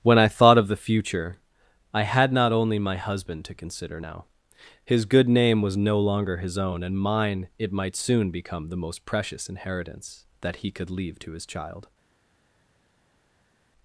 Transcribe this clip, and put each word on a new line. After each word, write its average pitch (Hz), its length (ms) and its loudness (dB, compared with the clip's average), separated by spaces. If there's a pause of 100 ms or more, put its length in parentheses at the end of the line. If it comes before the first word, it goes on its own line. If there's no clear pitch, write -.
When 117 140 8
I 110 100 8
thought 117 300 8
of 107 100 4
the 104 80 0
future, 95 640 -4 (560)
I 107 80 0
had 131 320 2
not 123 180 4
only 113 280 2
my 95 180 -2
husband 92 480 -8
to - 80 -16
consider 82 480 -12
now. 80 240 -12 (600)
His 120 180 2
good 127 240 6
name 120 340 4
was 98 140 -2
no 104 240 2
longer 101 380 0
his 90 200 -6
own 90 260 -4
and 92 140 -4
mine 101 520 -2 (100)
it 101 140 -4
might 95 240 -4
soon 113 340 0
become 85 380 -8
the 90 80 -8
most 85 280 -10
precious - 440 -6
inheritance 92 760 -10 (160)
that - 180 -6
he 98 140 -6
could 90 180 -10
leave 90 300 -8
to 80 140 -14
his 85 120 -14
child. - 440 -14 (2000)